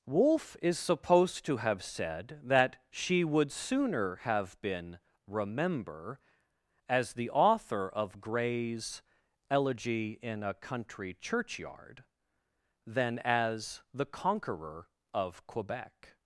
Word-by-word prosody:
Wolfe 315 +1 +4
is 175 0 +2
supposed 175 +1 +5
to 145 -4 +1
have 110 -5 0
said 80 - -6
that 130 0 +5
she 180 +5 +2
would 150 -3 +3
sooner 195 - 0
have 100 -3 -2
been 90 -4 -5 0.3
remember 105 - -3 0.7
as 125 -1 +2
the 120 0 -4
author 210 - +4
of 105 0 -4
Gray's 115 +1 -2 0.5
"Elegy 120 -5 +1
in 110 -3 -6
a 100 0 -3
Country 105 -6 -8
Churchyard" 90 - -5 0.8
than 120 +1 0
as 115 -2 +1
the 140 +2 -2
conqueror 90 - -3 0.2
of - - -3
Quebec. - - -8
120 Hz, 105 wpm, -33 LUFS, 100-150 Hz, 0.8 s, supposed